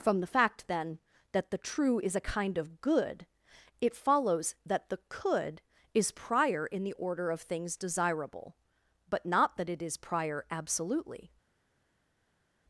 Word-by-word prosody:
From 210 -4 +4
the 180 - -2
fact, 230 +2 +4
then, 160 -3 -3 0.3
that 190 -2 0
the 195 - -1
true 260 0 +2
is 195 0 -1
a 195 - +1
kind 195 -2 -2
of 160 0 -5
good, 300 +4 +1 0.5
it 235 -1 +2
follows 240 - +3
that - - -1
the - - -4
could 395 - -1 0.3
is 220 -3 +4
prior 235 - +2
in 195 -1 -4
the 195 - -3
order 180 -1 -3
of 165 -1 -3
things 170 -1 -4
desirable; 175 -5 -2 0.5
but - - -1
not 175 +2 +4
that 180 -1 -3
it 175 -1 -5
is 165 -2 -3
prior 155 -4 -3
absolutely. 180 - -2
180 Hz, 150 wpm, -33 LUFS, 165-220 Hz, 0.5 s, From